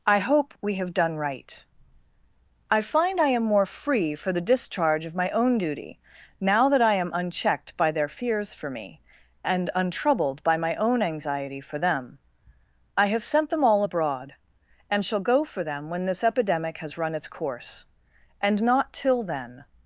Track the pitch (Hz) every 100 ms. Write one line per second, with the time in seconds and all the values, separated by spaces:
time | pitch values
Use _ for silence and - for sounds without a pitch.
0 | - 208 202 294 277 - 202 190 185 175
1 | 165 156 147 135 - - - _ - -
2 | _ _ _ _ _ _ _ 214 208 311
3 | 359 381 294 247 220 208 190 - - 254
4 | 160 151 190 180 175 254 - - 160 156
5 | 165 170 180 226 247 240 170 143 76 -
6 | _ - - _ 190 208 269 269 226 196
7 | 175 165 180 - 214 151 - - 160 156
8 | 147 - 247 214 208 - 147 123 98 -
9 | _ - _ _ - 185 180 185 185 -
10 | 294 240 143 143 165 165 165 170 220 247
11 | 185 156 147 143 139 139 - 147 175 147
12 | 123 147 _ _ - _ _ _ _ -
13 | 202 220 - 294 302 311 254 208 202 175
14 | 151 131 135 - _ _ _ _ _ 208
15 | 196 214 190 262 302 202 156 143 151 175
16 | 185 180 226 233 202 165 160 - 156 170
17 | 160 160 - - 151 120 - - - _
18 | _ _ _ _ 202 208 233 262 - -
19 | 269 247 190 139 120 123 - _